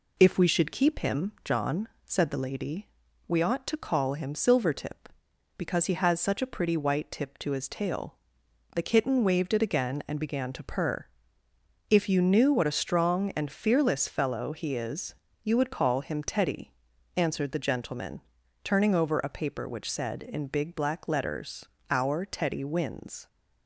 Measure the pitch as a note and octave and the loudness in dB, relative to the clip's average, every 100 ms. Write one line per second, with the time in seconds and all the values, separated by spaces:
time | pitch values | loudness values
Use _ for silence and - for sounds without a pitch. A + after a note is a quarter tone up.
0 | _ _ F3+ - F3 - D#3 - C#4+ - | _ _ 6 8 4 4 0 2 2 2
1 | B2+ B2+ G3 - - A#2+ A2+ D#3+ A3 _ | -2 -2 -4 -8 -2 0 0 -2 -4 _
2 | _ - D#3+ C3+ C3 C3+ C3+ E3+ - _ | _ 0 0 0 -4 -4 -6 -6 -10 _
3 | _ _ - E3+ E3+ C4+ - D4+ - D#3 | _ _ -2 0 2 0 -4 -8 -2 0
4 | C3+ C#3+ C#3+ D3 - B3 G3+ C#3 - - | 0 -2 -6 0 4 4 4 -2 -8 -12
5 | - - _ _ _ - E3+ F3 E3 F3 | -20 -20 _ _ _ -10 -2 -2 0 0
6 | F3+ E3+ - G3 C4 - E3+ E3 C#3+ C#3+ | 2 2 -2 -2 -4 -2 0 0 0 -2
7 | - - C#3 - - C3+ - - G3+ C3 | -4 -8 -8 -6 -4 -4 -4 -6 -4 -4
8 | - _ _ _ _ _ _ - - A3+ | -6 _ _ _ _ _ _ -4 4 2
9 | C4 C4 G3+ F3+ F#3 G#3+ G#3+ C#3+ B2+ C#3+ | 4 2 4 2 2 2 2 0 0 -4
10 | - D3+ D3+ C#3 B2+ C3+ - - D#3+ - | -4 -4 -2 -4 -4 -6 -6 -2 -2 -2
11 | - _ _ _ _ _ _ _ _ G#3 | -8 _ _ _ _ _ _ _ _ 4
12 | - F#3 F3+ G3 C#4 C4+ D#3 - - F3 | 6 4 6 6 6 4 2 0 0 2
13 | E3+ F3+ G3+ - D3 - G#3+ B3+ C4 C3+ | 2 0 -2 -2 -4 -2 2 4 2 0
14 | - - C3+ A2+ B2 D#3+ D#3 B2+ A2+ E3 | -2 -2 -2 -2 -6 -6 -4 -4 -4 -6
15 | - - _ _ G#3+ A#3 B3+ - C3+ B2+ | -10 -14 _ _ 0 2 2 2 2 2
16 | - D3+ - G#3 E3+ - - _ _ _ | 0 -4 -2 0 0 -2 -12 _ _ _
17 | _ - E3 - C#3+ D3+ C#3 B2+ - A#2+ | _ 0 0 0 -2 0 -2 -2 -4 -8
18 | F#2 D#3 _ _ _ _ - G3 G#3 F3+ | -8 -10 _ _ _ _ 0 2 4 4
19 | D#3 D3+ C#3+ - D3 C3 B2 A#2 - - | 2 0 -2 -4 -4 -4 -6 -6 -6 -4
20 | B2 - - G3 C#3 D3 D#3 E3 D3 D#3+ | -4 -6 -6 -6 -2 -2 -4 -2 -4 -4
21 | - D3+ D2+ C#2+ - - - _ _ C3+ | -2 -2 -2 -6 -8 -14 -18 _ _ 0
22 | C3 D3+ G3 - D3+ C#3+ C#3 E3 D3 - | 0 -2 -6 -4 -4 -4 -4 -2 -4 -6
23 | - - - _ _ _ | -12 -16 -18 _ _ _